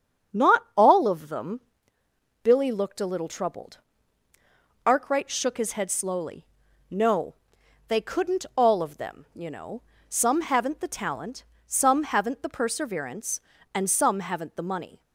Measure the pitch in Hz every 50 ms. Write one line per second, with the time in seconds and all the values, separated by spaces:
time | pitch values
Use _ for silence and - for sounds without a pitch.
0 | _ _ _ _ _ _ - 196 262 349 440 - - _ _ - 208 262 359 403
1 | 294 214 180 156 156 147 156 123 110 160 214 254 _ _ _ _ _ _ _ _
2 | _ _ _ _ _ _ _ _ _ 226 247 269 277 262 226 196 202 196 - -
3 | 208 185 185 175 160 - - - 196 170 - - - - - _ _ _ _ _
4 | _ _ _ _ _ _ _ _ _ _ _ _ _ _ _ _ _ 233 254 285
5 | - - 277 277 - - - - - 254 247 - 226 202 - 220 196 190 - -
6 | - 185 185 180 165 143 - - _ _ _ _ _ _ _ _ _ _ 180 190
7 | 220 233 214 170 143 - - _ _ _ _ _ _ _ _ _ _ _ 226 220
8 | 214 - - 339 370 349 370 359 - - _ - 247 226 214 180 165 147 151 -
9 | 117 - - - 151 _ _ - 170 160 139 98 80 95 208 240 _ _ _ _
10 | _ _ - - - 233 269 339 320 - 277 247 220 269 311 - - 330 - -
11 | 208 165 143 117 147 214 262 - _ _ _ _ _ _ - - - 262 269 294
12 | 302 - - 208 185 226 185 _ - 311 - - 240 226 - - 311 240 196 156
13 | 143 127 127 202 - - - - _ _ _ _ _ _ - 196 196 185 - -
14 | 294 247 202 196 185 170 185 160 165 151 _ - 170 185 190 180 139 - - _
15 | _ _